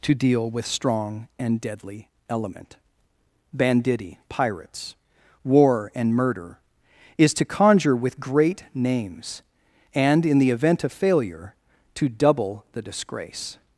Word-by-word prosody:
To 150 - +3
deal 125 -3 +1
with 115 0 -6
strong 110 0 -3
and 115 -3 -2
deadly 105 0 -11 0.2
element, 110 -6 -8 0.8
banditti, 120 -6 0
pirates, - - -5 0.5
war 130 -6 +4
and 115 -2 0
murder, 120 -9 -2 0.6
is 155 -3 +6
to - - +1
conjure 195 -9 +5
with 125 +3 -4
great 150 +7 +1
names, 125 -6 -4 0.5
and, 145 +4 +3
in 145 -3 +4
the 130 -2 +4
event 155 +8 +1
of - - -3
failure, 110 - -1 0.4
to 150 - -1
double 110 -5 +1
the - - -9
disgrace. - - -9
125 Hz, 120 wpm, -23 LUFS, 110-145 Hz, 0.8 s, is